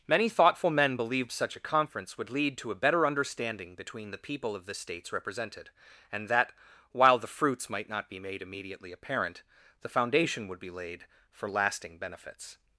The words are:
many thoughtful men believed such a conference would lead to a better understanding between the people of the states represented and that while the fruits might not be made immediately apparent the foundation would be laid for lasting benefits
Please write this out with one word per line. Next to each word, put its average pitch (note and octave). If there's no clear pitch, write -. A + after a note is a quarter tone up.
many G3
thoughtful E3+
men C#3+
believed A#2+
such -
a -
conference D3
would G#2
lead C#3
to A2+
a F#2
better D3+
understanding A2+
between G#2
the -
people B2+
of F2+
the G2
states -
represented G2+
and G#2
that A#2
while B2+
the G#2+
fruits -
might G#2
not G#2
be F#2
made G2
immediately F#2+
apparent F#2
the -
foundation A#2+
would F2+
be F#2
laid F2
for -
lasting G2
benefits -